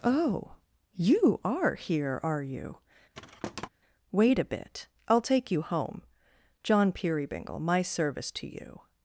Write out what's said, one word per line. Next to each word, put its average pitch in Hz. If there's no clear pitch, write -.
"Oh! 262
You 240
are 285
here, 147
are 156
you? 135
Wait 220
a 151
bit. -
I'll 233
take 262
you 165
home. -
John 202
Peerybingle, -
my 175
service 160
to -
you. -